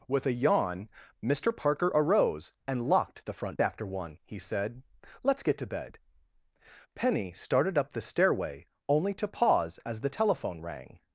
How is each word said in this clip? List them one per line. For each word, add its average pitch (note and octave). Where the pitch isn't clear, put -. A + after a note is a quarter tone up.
With C3
a C3+
yawn, A#2+
Mister C#3
Parker D3+
arose C#3+
and B2
locked E3
the -
front G2
after G#2
one," F2
he G#2
said. A2
"Let's C4
get C#3+
to A2
bed." D2+
Penny B2
started D#3
up C#3
the A2+
stairway, F#2
only E3+
to G3+
pause A2
as A2+
the C3+
telephone C3+
rang. D2+